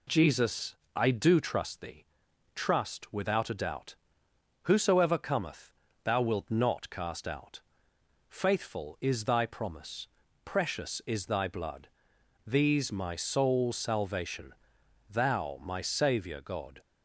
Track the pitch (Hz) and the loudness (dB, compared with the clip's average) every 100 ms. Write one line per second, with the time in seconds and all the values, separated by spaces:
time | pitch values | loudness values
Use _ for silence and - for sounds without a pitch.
0 | - 160 160 120 117 - - - _ - | 2 4 6 6 2 0 -10 -12 _ 2
1 | 123 117 160 175 - 104 85 - 80 - | 2 4 6 6 4 -2 -4 -10 -14 -16
2 | _ _ _ _ _ - - 160 113 - | _ _ _ _ _ -4 0 2 0 -10
3 | - 104 98 110 117 107 90 71 - - | -6 -4 0 0 0 -2 -2 -4 -12 -20
4 | _ _ _ _ _ _ - 208 - 180 | _ _ _ _ _ _ 2 4 6 6
5 | 165 156 - 135 82 - - _ _ _ | 6 2 0 -2 -2 -10 -20 _ _ _
6 | - 120 120 104 - 110 123 92 - - | 0 2 2 0 0 2 2 2 -6 -6
7 | 85 82 90 76 - - _ _ _ _ | -6 -4 -6 -8 -12 -20 _ _ _ _
8 | _ _ _ - 185 196 - 90 73 - | _ _ _ -2 0 0 -2 -10 -10 -4
9 | 135 120 110 120 117 - 104 78 - - | -2 0 0 0 0 -4 -8 -8 -14 -14
10 | - _ _ _ - 196 170 - 82 - | -16 _ _ _ -4 -2 -2 -6 -8 -10
11 | - 110 - 101 95 92 80 69 - _ | -4 -6 -2 -2 -2 -4 -8 -8 -18 _
12 | _ _ _ _ - 135 147 147 131 101 | _ _ _ _ -2 2 4 2 -2 -4
13 | 90 87 - 143 135 127 123 - - 110 | -4 -4 -2 0 2 2 0 -2 -2 -2
14 | 98 95 87 - 67 - _ _ _ _ | -2 -4 -6 -10 -14 -20 _ _ _ _
15 | _ 104 135 117 76 67 76 92 - - | _ 0 0 0 -4 -8 -6 -4 -4 0
16 | 147 120 87 71 - 90 69 67 _ _ | 2 2 -2 -10 -8 -8 -8 -18 _ _